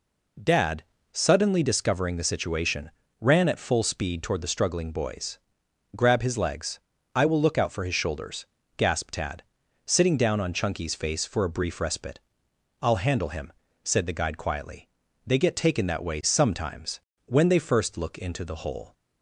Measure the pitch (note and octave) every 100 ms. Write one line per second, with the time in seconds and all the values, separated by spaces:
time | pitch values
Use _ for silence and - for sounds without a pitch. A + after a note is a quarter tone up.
0 | _ _ _ - G#2+ E3 E2+ D#2+ _ _
1 | _ - - F#3 G#3 F#3 C3 - - F2+
2 | F2+ F2 E2+ E2+ F2 D#2+ E2 D2 D2+ _
3 | _ _ A#2 E3 F3 - - A#2+ G#2 -
4 | F#2+ E2+ - F#2+ - - G2 E2+ D#2+ D#2+
5 | C#2 - - - _ _ _ _ _ G#2
6 | A#2+ B2 B2 A#2 E2 D#2+ - - _ _
7 | _ B2+ D#3 D#3+ D3+ C#3 F2+ - F#2 E2+
8 | F2 D2+ - - - _ _ - G2 E2
9 | - - D2 - _ _ _ _ - -
10 | F3+ C#3+ A2+ G#2+ F2+ F2 G#2 F#2+ D#2+ -
11 | D#2 D#2+ - A2+ F#2 E2 F2 - D#2+ -
12 | C#2 - _ _ _ _ _ _ A#2+ G#2+
13 | A2 C3 D#2+ D#2+ C#2 _ _ _ - G#2+
14 | F2 E2+ E2 D2+ F#2 D2 C2 - _ _
15 | _ _ - C3 F3 - - D3+ F#2 D#2+
16 | E2+ D#2 - - C3 E2 D#2 - D#2 -
17 | _ _ - B2+ F3 F3+ - A#2 - -
18 | E2 - F2+ E2+ E2 D#2 D#2 B1+ A1 _
19 | _ _